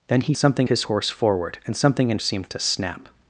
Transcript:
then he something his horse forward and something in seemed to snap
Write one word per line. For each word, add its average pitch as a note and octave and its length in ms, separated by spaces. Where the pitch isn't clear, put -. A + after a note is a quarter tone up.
then B2+ 140
he D3+ 140
something C3+ 340
his A#2+ 180
horse - 280
forward F#2 560
and A2+ 100
something C3 340
in A2 100
seemed - 320
to - 100
snap F2+ 480